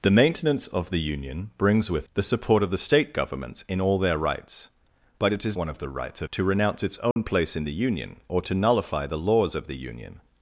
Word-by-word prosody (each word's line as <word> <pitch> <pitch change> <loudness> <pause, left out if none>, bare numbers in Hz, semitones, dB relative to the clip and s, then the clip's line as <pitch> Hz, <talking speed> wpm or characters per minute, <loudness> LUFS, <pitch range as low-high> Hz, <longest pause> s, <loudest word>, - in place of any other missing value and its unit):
The 100 - +5
maintenance 145 - +5
of 90 -1 -4
the 90 -3 0
Union 75 +5 -6
brings 105 0 +4
with 75 -3 -3
"the - - +1
support 110 -2 +3
of 95 - 0
the 95 - -1
State 145 +7 +4
governments 65 -2 -3
in 95 0 -2
all 95 +1 +2
their 90 -4 +2
rights," 75 -1 -3 0.5
but 100 0 +3
it 100 - -6
is 105 -4 -2
one 85 -3 -3
of 75 - -11
the 75 - -7
rights 70 -1 -8
of - - -7
to - - -1
renounce 100 +2 +1
its 100 - -1
own 120 -1 0
place 85 -6 +1
in 80 - -3
the 75 -1 -5
Union - - -2
or 90 0 -1
to 95 - -3
nullify 95 -8 +2
the 80 +3 -6
laws 110 +3 +3
of - - -6
the 65 - -8
Union. 60 -2 -13
95 Hz, 235 wpm, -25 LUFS, 75-105 Hz, 0.5 s, The